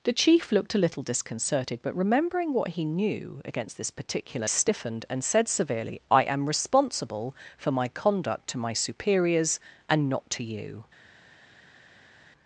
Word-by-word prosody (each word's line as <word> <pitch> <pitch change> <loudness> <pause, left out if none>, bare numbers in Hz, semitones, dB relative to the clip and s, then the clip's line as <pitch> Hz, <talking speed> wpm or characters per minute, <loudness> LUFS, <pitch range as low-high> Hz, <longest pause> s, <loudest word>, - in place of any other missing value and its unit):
The 245 - +1
Chief 325 +4 +5
looked 200 0 +2
a 215 - +3
little 165 -6 +1
disconcerted, 120 0 -2
but - - -4
remembering 295 - +1
what 225 - 0
he 170 -2 -4
knew 180 +7 -3
against - - -7
this - - -4
particular - - -6
stiffened 120 - +1
and 130 +1 -4
said 225 +1 +3
severely, 120 - -2
"I 135 -1 +8
am 140 +1 -1
responsible 150 - +1 0.2
for 150 - -2
my 125 -1 0
conduct 200 +6 -1
to 130 - -6
my 115 -1 -3
superiors, 170 - +2 0.3
and 150 -3 +3
not 135 - -4
to 125 - -3
you. 110 0 -10
155 Hz, 150 wpm, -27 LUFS, 125-210 Hz, 0.3 s, I